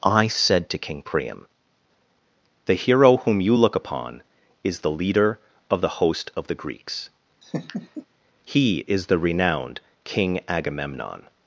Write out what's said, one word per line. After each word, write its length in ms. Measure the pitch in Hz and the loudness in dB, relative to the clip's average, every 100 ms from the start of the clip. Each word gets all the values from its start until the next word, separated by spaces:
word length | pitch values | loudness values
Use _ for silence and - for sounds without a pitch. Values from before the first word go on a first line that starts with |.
'I 260 | 95 107 110 | 4 4 2
said 380 | - - 92 82 | 0 2 2 0
to 80 | - | -10
King 240 | - 73 | -10 -12
Priam. 420 | - 78 62 50 - _ _ _ _ _ _ _ _ _ _ _ | -6 -6 -4 -14 -20 _ _ _ _ _ _ _ _ _ _ _
"The 80 | - | -2
hero 440 | 90 - 127 135 123 | 0 4 6 8 6
whom 220 | - 101 | 2 2
you 160 | 95 | 2
look 220 | 117 113 - | 4 4 2
upon 460 | - 65 60 60 _ _ _ _ | -4 -10 -10 -14 _ _ _ _
is 160 | 98 87 | -6 -4
the 100 | 80 | -4
leader 500 | 78 92 101 107 107 _ _ _ | -2 0 2 0 -2 _ _ _
of 120 | 95 | -2
the 180 | 82 - | -2 0
host 300 | 85 82 - - | 0 0 -6 -10
of 100 | 78 | -8
the 80 | |
Greeks. 560 | 78 76 55 - - - _ _ _ _ 151 - 196 - - - _ _ _ | -8 -8 -12 -12 -14 -14 _ _ _ _ -12 -10 -14 -14 -20 -20 _ _ _
He 400 | - 143 127 80 - | -2 0 2 0 -2
is 180 | 98 85 | -4 0
the 120 | 90 | 0
renowned 600 | 85 85 90 73 62 60 _ _ | 2 2 0 0 -6 -14 _ _
King 380 | - - 92 90 - | -8 -2 -2 -2 -4
Agamemnon."' 800 | 85 76 71 71 65 50 50 - _ | -4 -4 -6 -8 -10 -12 -14 -20 _